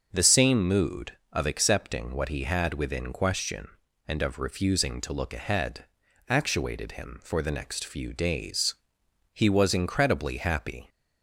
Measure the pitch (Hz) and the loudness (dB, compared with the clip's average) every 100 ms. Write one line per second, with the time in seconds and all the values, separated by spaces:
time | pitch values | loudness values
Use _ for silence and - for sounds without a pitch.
0 | _ 92 87 - 131 123 90 98 78 - | _ 2 6 8 6 6 4 4 2 -2
1 | - - _ 82 76 - - 101 - 64 | -12 -16 _ -2 -2 0 2 2 0 -8
2 | 58 65 67 73 67 90 85 73 69 65 | -6 -4 -4 -4 -2 0 0 -2 -4 -4
3 | 62 - 95 92 - - - _ _ _ | -6 -2 0 0 -6 -8 -12 _ _ _
4 | - 78 71 65 65 - 95 92 71 62 | -6 -2 -2 -4 -8 0 0 2 0 -4
5 | - 67 65 58 - 104 64 - - _ | -6 -4 -4 -8 -2 -2 -2 -6 -20 _
6 | _ _ _ 131 - - 64 57 - - | _ _ _ -2 0 -2 -2 -6 -10 -10
7 | - - - 85 76 71 - - - - | -12 -14 -4 -2 0 -4 -6 -10 -8 -8
8 | 60 - 87 73 - - - - _ _ | -8 -2 -2 -2 -4 -2 -4 -4 _ _
9 | _ _ _ - 107 98 95 92 87 - | _ _ _ 2 4 6 4 4 0 2
10 | 139 80 71 64 87 80 - - - _ | 2 2 -2 -2 -2 -2 -4 -12 -18 _
11 | _ _ | _ _